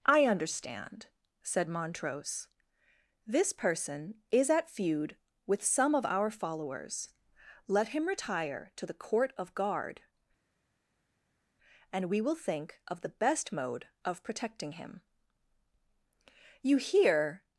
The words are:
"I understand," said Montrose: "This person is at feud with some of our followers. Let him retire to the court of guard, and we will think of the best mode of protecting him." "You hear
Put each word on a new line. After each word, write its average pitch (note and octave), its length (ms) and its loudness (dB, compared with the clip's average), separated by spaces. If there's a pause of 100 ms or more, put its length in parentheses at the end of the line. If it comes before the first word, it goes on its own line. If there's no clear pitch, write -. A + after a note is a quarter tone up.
"I D4 200 6
understand," E3 800 -4 (360)
said E3+ 260 -2
Montrose: E3 800 -6 (800)
"This C4+ 260 2
person E3 680 -2 (120)
is C4 180 6
at D#4+ 200 4
feud D#3+ 480 0 (280)
with G3 180 0
some C#4 300 4
of C4 120 2
our G#3 260 0
followers. D#3 840 -8 (540)
Let G#3 220 2
him D#4 180 -2
retire E3 680 -4
to - 100 -8
the - 80 -10
court B3+ 420 0
of F3+ 200 -8
guard, G3 460 -2 (1900)
and F#3 180 -2
we G#3 100 2
will D4 140 0
think - 540 -6
of F3 140 -6
the - 140 -8
best C#4 360 0
mode B2+ 360 -6 (180)
of - 180 -4
protecting G#3+ 500 -8
him." - 280 -14 (1600)
"You C4+ 160 4
hear D#3 680 4 (140)